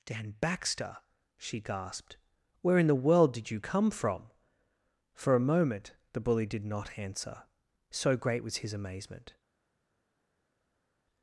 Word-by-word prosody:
"Dan 110 -3 -8
Baxter!" - - -1 0.4
she 120 - -7
gasped. 95 -3 -8 0.4
"Where 180 0 +5
in 170 -2 +6
the 145 - +6
world 155 +1 +7
did 115 -2 -8
you 110 - -4
come 195 - +1
from?" 110 - -3 0.8
For 135 - +3
a 120 - +5
moment 135 - +1 0.2
the 125 - -4
bully 115 -1 +1
did 105 0 -6
not 105 0 -7
answer, 100 -2 -8 0.5
so 135 -2 +2
great 120 0 -1
was 115 - -3
his 110 -2 -7
amazement. 95 -1 -11
115 Hz, 135 wpm, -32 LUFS, 105-135 Hz, 0.8 s, world